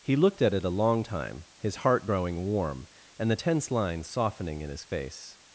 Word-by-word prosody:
He 135 - +3
looked 195 +6 +5
at 100 - +6
it 95 - 0
a 90 - +1
long 110 +5 +3
time, - - -7
his 105 -3 -3
heart 125 -3 +3
growing 90 -4 -1
warm, 90 -11 -2 0.3
and 110 - 0
the 110 - +4
tense 155 +1 0
lines 90 -9 -1
softening 100 -10 -2
in 75 - -8
his 70 -1 -9
face. 65 -1 -8
105 Hz, 205 wpm, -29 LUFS, 85-115 Hz, 0.3 s, at